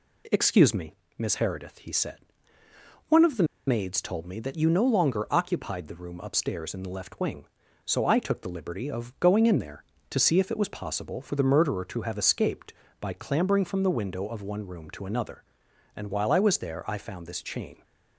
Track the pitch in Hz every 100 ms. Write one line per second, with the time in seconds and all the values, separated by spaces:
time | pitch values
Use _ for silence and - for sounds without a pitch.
0 | _ _ - 202 - 220 131 98 80 _
1 | _ - 110 - 110 87 82 - - -
2 | - - _ _ _ _ _ - - -
3 | _ 320 330 233 165 _ - 117 92 -
4 | - 87 87 98 120 156 160 170 254 220
5 | 151 110 - 151 - 156 - 92 80 85
6 | 87 87 104 - - 92 80 95 95 92
7 | - - 180 - - _ _ _ - 127
8 | 123 233 - 120 - 87 78 90 139 120
9 | 120 _ 180 208 233 160 76 76 _ _
10 | _ 131 - 170 185 - - - 85 -
11 | 80 104 - 143 135 139 165 95 90 117
12 | 104 104 - - 214 - - - _ _
13 | 101 92 - 143 185 196 - 190 190 139
14 | 98 90 101 113 101 104 98 87 78 -
15 | 98 117 107 - _ _ _ _ _ -
16 | 104 101 107 165 208 - 87 82 - 104
17 | - 92 85 85 - 127 80 - _ _
18 | _